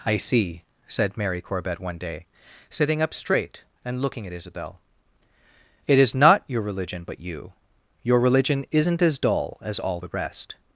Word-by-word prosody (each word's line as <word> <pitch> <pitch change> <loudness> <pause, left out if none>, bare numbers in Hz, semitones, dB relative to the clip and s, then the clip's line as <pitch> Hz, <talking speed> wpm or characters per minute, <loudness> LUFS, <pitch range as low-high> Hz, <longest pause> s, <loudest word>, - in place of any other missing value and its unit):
"I 110 -1 +1
see," 90 -9 +2 0.2
said 100 -1 +2
Mary 95 -4 -3
Corbet 90 -2 -5
one 90 -2 -8
day, 85 -1 -8 0.5
sitting 155 +1 +1
up 160 - -2
straight - - -2 0.2
and 125 +1 -5
looking 135 -5 -4
at 90 - -10
Isabel. 90 0 -9 1.1
"It 135 -1 +5
is 135 -2 +6
not 155 +10 +8
your 120 -4 -2
religion 95 -4 -6
but - - -11
you; 85 -4 -10 0.5
your 125 0 +3
religion 135 +3 +3
isn't 165 +3 +2
as 155 -5 +3
dull - - -1
as 105 -1 -3
all 90 -2 -4
the 90 0 -11
rest. - - -4
105 Hz, 165 wpm, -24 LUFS, 90-135 Hz, 1.1 s, not